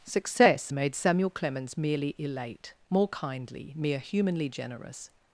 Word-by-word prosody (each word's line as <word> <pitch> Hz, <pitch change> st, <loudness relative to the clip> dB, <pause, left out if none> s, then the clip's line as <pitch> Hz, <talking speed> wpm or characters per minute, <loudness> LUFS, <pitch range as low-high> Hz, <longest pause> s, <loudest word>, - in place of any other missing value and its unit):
Success -, -, +4 dB
made 140 Hz, -1 st, -1 dB
Samuel 185 Hz, +1 st, +3 dB
Clemens 135 Hz, -7 st, -5 dB
merely 150 Hz, -2 st, -2 dB
elate, 130 Hz, -6 st, -8 dB, 0.2 s
more 195 Hz, +2 st, +4 dB
kindly, 130 Hz, +1 st, -9 dB
mere 145 Hz, -3 st, -1 dB
humanly 175 Hz, -2 st, -1 dB
generous. 120 Hz, -1 st, -11 dB
145 Hz, 125 wpm, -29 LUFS, 130-170 Hz, 0.2 s, Success